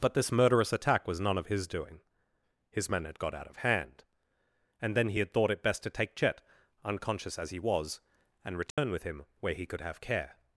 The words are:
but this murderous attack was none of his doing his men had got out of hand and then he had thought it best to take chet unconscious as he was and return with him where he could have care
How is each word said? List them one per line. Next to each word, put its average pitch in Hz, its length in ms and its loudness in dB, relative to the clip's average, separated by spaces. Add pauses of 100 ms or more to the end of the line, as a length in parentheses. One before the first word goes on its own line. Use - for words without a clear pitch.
but 131 140 2
this 131 160 2
murderous 120 420 6
attack 117 340 2
was 85 140 -2
none 98 180 2
of - 100 -4
his 98 200 -2
doing 80 320 -8 (720)
his 101 160 -2
men 92 160 -2
had 78 160 -12
got 78 140 -2
out 71 160 -10
of - 80 -20
hand 110 480 -2 (760)
and 107 160 -2
then 117 140 2
he 104 100 0
had 101 160 0
thought 110 160 4
it 101 140 -2
best 104 180 2
to 107 80 -6
take - 240 -4
chet - 260 0 (440)
unconscious 101 520 -2
as 82 140 -6
he 95 80 -8
was 87 420 -2 (440)
and 90 140 -4
return 120 340 -2
with 85 100 -4
him 78 240 -8 (140)
where 85 140 -2
he 87 120 -6
could 85 140 -8
have 80 200 -8
care 98 360 -4 (200)